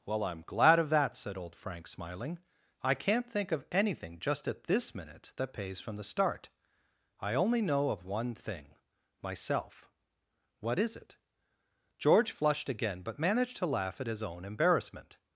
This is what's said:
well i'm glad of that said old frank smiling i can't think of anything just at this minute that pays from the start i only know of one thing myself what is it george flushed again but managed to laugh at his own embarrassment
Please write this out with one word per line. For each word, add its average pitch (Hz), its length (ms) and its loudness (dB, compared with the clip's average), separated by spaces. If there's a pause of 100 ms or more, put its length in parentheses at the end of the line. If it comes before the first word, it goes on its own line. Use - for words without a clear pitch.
well 107 200 0
i'm 85 180 -4
glad 131 380 6
of 156 100 -2
that 147 260 2
said 98 220 -6
old 87 180 -8
frank 87 300 -10
smiling 98 540 -8 (420)
i 135 140 2
can't 233 340 0
think 202 220 -4
of 147 200 -2
anything 175 460 0
just 147 300 0
at - 160 -4
this - 320 0
minute 76 400 -10
that 131 180 -4
pays 95 260 -6
from 107 160 -6
the 104 80 -6
start - 460 0 (720)
i 104 160 0
only 226 260 4
know 143 300 2
of 92 120 -2
one 110 300 -2
thing 78 440 -8 (440)
myself - 680 -4 (680)
what 120 200 0
is 220 180 -2
it - 200 -18 (840)
george 202 320 6
flushed - 360 0
again 101 360 -2
but 104 160 -8
managed 220 380 0
to 180 100 0
laugh 98 340 0
at 120 60 -2
his 110 160 -4
own 87 200 -6
embarrassment 143 760 0 (160)